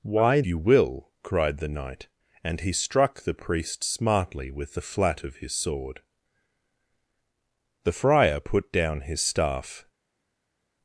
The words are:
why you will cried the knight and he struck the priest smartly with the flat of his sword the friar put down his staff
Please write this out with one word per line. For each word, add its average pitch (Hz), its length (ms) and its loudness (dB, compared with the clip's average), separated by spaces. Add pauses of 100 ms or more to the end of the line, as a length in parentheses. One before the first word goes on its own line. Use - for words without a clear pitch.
why 113 420 4
you 85 100 0
will 80 560 4 (100)
cried 76 360 0
the 78 100 -4
knight 69 400 -8 (340)
and 82 200 -4
he 90 100 0
struck - 520 0
the 82 100 -2
priest - 500 -4
smartly 92 680 0
with 69 220 -8
the - 100 -6
flat 92 400 -2
of 67 140 -12
his - 160 -12
sword 67 480 -6 (1800)
the 85 80 2
friar 123 480 4
put - 320 -2
down 78 300 0
his 76 180 -6
staff - 680 -2 (1000)